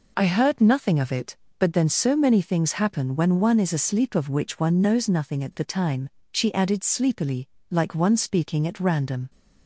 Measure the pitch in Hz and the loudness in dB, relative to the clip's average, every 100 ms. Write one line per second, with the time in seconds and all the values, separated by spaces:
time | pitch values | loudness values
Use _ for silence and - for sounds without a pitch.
0 | _ - 190 185 269 294 214 269 - 156 | _ -2 0 2 0 4 4 4 2 0
1 | 127 127 - - - _ 180 170 160 - | 0 -4 -6 -18 -20 _ 0 2 2 2
2 | 240 294 277 220 170 175 160 - 208 151 | 0 2 4 4 2 -2 -2 -2 -4 -2
3 | 131 135 170 180 220 226 180 156 - 202 | -4 0 0 2 2 2 0 -2 -2 -2
4 | 254 180 143 143 - - 160 175 196 233 | -2 -2 -2 -4 -4 -2 0 2 2 0
5 | 226 175 143 139 135 - - 190 175 131 | 0 -2 -2 -6 -6 -6 -6 -4 -2 -4
6 | 139 - _ - 220 196 185 202 - - | -6 -14 _ -4 -2 0 0 -2 -4 -2
7 | 262 - 143 127 135 - _ 170 160 160 | -2 0 -4 -4 -8 -20 _ -2 -2 0
8 | 185 226 - 185 151 151 156 208 185 156 | 2 2 2 -2 0 -2 -2 -2 0 0
9 | 135 127 131 _ _ _ | -2 -4 -8 _ _ _